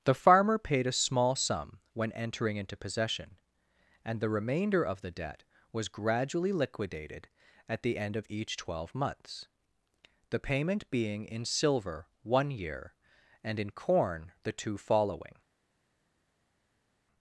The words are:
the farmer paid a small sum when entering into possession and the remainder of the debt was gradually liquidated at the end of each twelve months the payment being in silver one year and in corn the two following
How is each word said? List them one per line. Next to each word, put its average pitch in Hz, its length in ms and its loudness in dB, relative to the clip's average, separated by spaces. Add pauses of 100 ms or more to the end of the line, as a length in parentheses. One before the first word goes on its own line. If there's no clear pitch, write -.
the 131 120 6
farmer 202 420 8
paid 131 300 0
a 127 40 0
small 127 440 2
sum - 420 -4 (160)
when 110 200 -2
entering 117 440 -4
into 101 180 -6
possession 104 640 -4 (680)
and 113 160 -4
the 110 120 0
remainder 151 520 2
of 95 180 -2
the 92 100 -8
debt 80 320 -8 (280)
was 110 180 -4
gradually 135 640 0
liquidated 104 760 -4 (420)
at 117 140 -4
the 120 160 0
end 104 160 -4
of 110 120 -4
each 107 300 -6
twelve 82 380 -8
months - 500 -6 (880)
the 117 80 -2
payment 156 500 -2
being 107 360 -2
in 117 200 -8
silver 101 640 0 (160)
one 131 260 2
year 82 460 -8 (480)
and 110 160 -2
in 104 100 -2
corn 92 640 2 (100)
the 110 120 -4
two 107 220 -4
following 104 600 2 (1900)